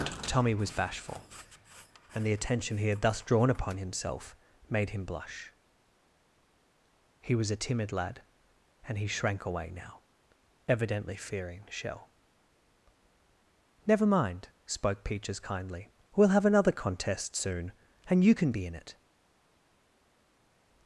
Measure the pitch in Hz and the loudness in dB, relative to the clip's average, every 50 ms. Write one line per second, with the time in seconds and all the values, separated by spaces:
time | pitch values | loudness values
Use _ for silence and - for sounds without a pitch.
0 | 127 - - - - - - 131 120 117 110 101 104 92 - - 92 90 - - | -6 -6 -8 -8 -6 0 0 2 2 2 2 2 -2 -2 -2 -2 -4 -4 -4 -10
1 | - - - - - - - - - - - - _ - - - - _ _ - | -10 -12 -12 -14 -14 -18 -20 -20 -20 -20 -20 -20 _ -20 -20 -20 -20 _ _ -20
2 | _ - - 110 107 110 107 104 - - 123 117 - - 110 104 107 107 104 104 | _ -10 -6 -4 0 0 0 0 2 0 0 0 0 -2 -2 0 0 0 0 2
3 | - 113 107 - - - 123 110 117 131 120 - - 104 95 98 95 92 - - | 2 2 2 0 0 4 4 6 6 4 4 0 -2 -4 -4 -6 -6 -6 -6 -4
4 | - 87 67 - - - - _ _ _ _ _ - - 120 107 104 98 - 101 | -4 -4 -6 -6 -10 -14 -20 _ _ _ _ _ -8 -2 0 0 0 0 -4 -8
5 | 92 87 87 76 - - - - - - _ _ _ _ _ _ _ _ _ _ | -6 -6 -8 -8 -8 -10 -12 -14 -14 -16 _ _ _ _ _ _ _ _ _ _
6 | _ _ _ _ _ _ _ _ _ _ _ _ _ _ _ _ _ _ _ _ | _ _ _ _ _ _ _ _ _ _ _ _ _ _ _ _ _ _ _ _
7 | _ _ _ _ - - 123 113 110 101 107 104 - - 127 117 110 98 101 92 | _ _ _ _ -2 -2 0 0 0 -2 -2 -4 -4 -4 -2 -2 -2 -2 -2 -4
8 | 90 92 - - - _ _ _ _ _ _ _ _ _ _ _ - - 113 101 | -4 -4 -8 -12 -18 _ _ _ _ _ _ _ _ _ _ _ -8 -6 -4 -4
9 | 107 101 - - - 107 101 98 - 98 87 85 82 82 90 90 - - - - | -2 -4 -2 -2 -2 -2 -2 -2 -4 -6 -6 -6 -6 -8 -12 -14 -14 -16 -18 -20
10 | _ _ _ _ _ _ _ _ _ _ _ _ _ - 127 110 117 101 104 104 | _ _ _ _ _ _ _ _ _ _ _ _ _ 0 0 0 0 -2 -2 -6
11 | 98 85 95 - - - 107 98 90 87 87 95 107 - - - - - - - | -6 -8 -12 -12 -10 -8 -6 -6 -6 -8 -10 -14 -16 -12 -12 -8 -8 -8 -10 -10
12 | - _ _ _ _ _ _ _ _ _ _ _ _ _ _ _ _ _ _ _ | -14 _ _ _ _ _ _ _ _ _ _ _ _ _ _ _ _ _ _ _
13 | _ _ _ _ _ _ _ _ _ _ _ _ _ _ _ _ _ 208 220 208 | _ _ _ _ _ _ _ _ _ _ _ _ _ _ _ _ _ 4 4 6
14 | 214 208 202 180 131 92 87 92 - - _ _ _ - - - - 104 101 - | 6 4 6 4 4 2 -2 -8 -12 -18 _ _ _ -10 -6 0 0 0 0 0
15 | - - 107 101 - - 98 - - - 101 92 95 95 87 87 101 - _ _ | -4 -4 -4 -4 -4 -6 -8 -8 -6 -6 -6 -4 -4 -6 -10 -10 -12 -16 _ _
16 | _ _ - 196 208 196 190 202 196 208 208 202 185 190 - - - 101 95 - | _ _ 4 6 6 8 8 6 6 6 6 6 6 6 2 2 -2 -2 -2 -2
17 | - - 95 - - - - - - 98 90 87 85 90 - _ _ _ _ _ | -2 -4 -4 -4 -6 -8 -6 -4 -4 -2 -4 -4 -6 -8 -10 _ _ _ _ _
18 | _ - 185 180 180 214 226 - 175 139 113 104 90 87 85 80 - - - _ | _ 2 4 6 8 6 6 6 2 0 0 -2 -6 -6 -10 -12 -14 -16 -20 _
19 | _ _ _ _ _ _ _ _ _ _ _ _ _ _ _ _ _ _ _ _ | _ _ _ _ _ _ _ _ _ _ _ _ _ _ _ _ _ _ _ _
20 | _ _ _ _ _ _ _ _ _ _ _ _ _ _ _ _ _ | _ _ _ _ _ _ _ _ _ _ _ _ _ _ _ _ _